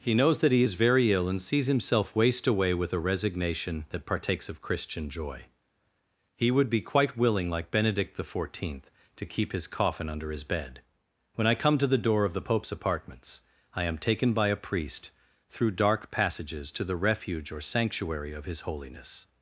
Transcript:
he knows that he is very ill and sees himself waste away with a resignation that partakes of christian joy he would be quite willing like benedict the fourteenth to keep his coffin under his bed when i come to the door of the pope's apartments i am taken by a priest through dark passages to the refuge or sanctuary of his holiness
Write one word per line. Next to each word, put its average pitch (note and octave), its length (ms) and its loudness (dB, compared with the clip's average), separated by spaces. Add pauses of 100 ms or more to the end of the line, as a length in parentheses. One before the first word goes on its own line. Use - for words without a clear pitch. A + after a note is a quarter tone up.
he A2+ 140 2
knows D3 240 4
that D3 120 6
he B2 120 6
is A2 240 4
very B2 260 6
ill F2+ 160 4
and F#2+ 140 0
sees C#3+ 260 0
himself A#2+ 480 2
waste A#2+ 320 4
away F#2+ 260 4
with F2 200 0
a F2 60 0
resignation F2 880 -2
that F2 160 -8
partakes F2+ 420 -4
of - 140 -12
christian E2 480 -6
joy C#2+ 340 -8 (920)
he A#2+ 120 2
would C3 200 2
be A2 100 2
quite C#3 380 0
willing G#2 320 2
like E2 200 -4
benedict G#2+ 460 0
the D#2+ 80 -6
fourteenth D#2 680 -6 (280)
to G2+ 80 -8
keep - 260 -4
his F2+ 160 -4
coffin E2+ 400 -2
under D#2 240 -6
his D2 140 -8
bed C2+ 340 -6 (560)
when A2 100 0
i A#2 80 4
come D3+ 260 2
to C#3 80 2
the C3 100 4
door G#2+ 260 2
of F#2 80 0
the F2 160 -4
pope's A2+ 240 0
apartments - 720 -6 (320)
i F2 120 -2
am E2+ 120 -2
taken A2+ 360 0
by G#2 160 2
a G2+ 140 -2
priest - 460 -6 (400)
through A2+ 220 0
dark G#2 400 0
passages D#2+ 580 -4
to - 140 -6
the F2+ 120 -2
refuge F2 540 -2
or D#2 100 -8
sanctuary D#2+ 720 -4
of D2+ 140 -10
his E2+ 140 -6
holiness C#2 680 -10 (160)